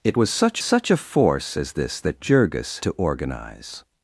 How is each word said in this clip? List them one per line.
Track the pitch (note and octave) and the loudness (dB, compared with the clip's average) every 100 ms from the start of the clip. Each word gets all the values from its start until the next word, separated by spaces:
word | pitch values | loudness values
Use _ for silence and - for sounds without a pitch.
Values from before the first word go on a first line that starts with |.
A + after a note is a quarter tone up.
It | A2+ | 0
was | A#2 A2 | 2 0
such | - A3+ - | 2 0 0
such | - A#3+ - | 0 0 2
a | F3+ | 0
force | - D#3 G2+ C#2 - - | 2 2 4 2 -4 -6
as | C#2 | -4
this | - C2 - | -4 -4 -4
that | D#2 - | -6 -6
Jurgis | - C3+ G2 C2 A#1 - | 2 4 4 0 -8 -6
to | F2+ | -6
organize. | - F2 C#2 C#2+ A#1+ A1 G#1+ - - _ _ | -2 -2 -2 -6 -8 -12 -18 -18 -20 _ _